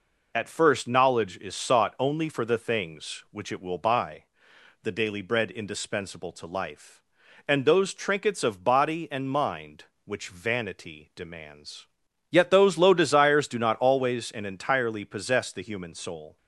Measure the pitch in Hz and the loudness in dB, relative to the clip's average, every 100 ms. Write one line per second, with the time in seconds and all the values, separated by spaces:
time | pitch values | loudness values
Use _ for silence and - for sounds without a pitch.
0 | _ _ _ 117 110 - 160 127 120 127 | _ _ _ -6 -6 2 4 4 2 4
1 | 131 120 98 90 95 - - 123 98 - | 4 4 -2 -8 -12 -10 2 2 2 0
2 | 131 156 160 - 113 113 - 113 85 76 | -2 -2 -4 -4 -2 -2 0 -4 -4 -10
3 | - - _ 104 98 101 90 87 110 120 | -14 -14 _ -12 -10 -10 -6 -2 0 0
4 | 85 78 _ _ _ - - _ 110 95 | -2 -10 _ _ _ -20 -20 _ -8 -2
5 | 107 104 90 117 107 117 101 104 - 107 | -2 -2 -2 0 0 -6 -10 -10 -6 -6
6 | 98 85 87 - 82 95 85 76 - _ | -6 -10 -12 -12 -8 -6 -6 -10 -20 _
7 | _ _ _ - - 143 135 180 190 - | _ _ _ -14 0 2 6 4 2 -4
8 | - 202 214 202 127 92 92 131 147 165 | -4 0 0 0 -4 0 2 4 2 -2
9 | 160 135 135 143 123 82 78 76 - _ | -6 -6 -4 -2 -2 -4 -12 -20 -20 _
10 | - 101 - 90 113 123 104 85 87 76 | -10 -10 -10 -8 -2 -2 -4 -10 -16 -18
11 | 76 - 85 82 76 73 73 - - _ | -20 -16 -14 -12 -16 -18 -20 -20 -20 _
12 | _ _ _ 156 175 185 196 160 190 175 | _ _ _ 2 6 6 6 6 6 6
13 | 143 147 147 147 - 120 117 110 127 135 | 4 6 6 4 0 0 0 2 2 2
14 | 127 123 110 117 101 95 - 135 117 110 | 0 -2 -6 -8 -8 -8 -2 0 0 -4
15 | 101 110 90 127 - - 92 101 85 76 | -8 -10 0 0 0 -12 -10 -10 -10 -12
16 | - 82 78 80 | -12 -12 -16 _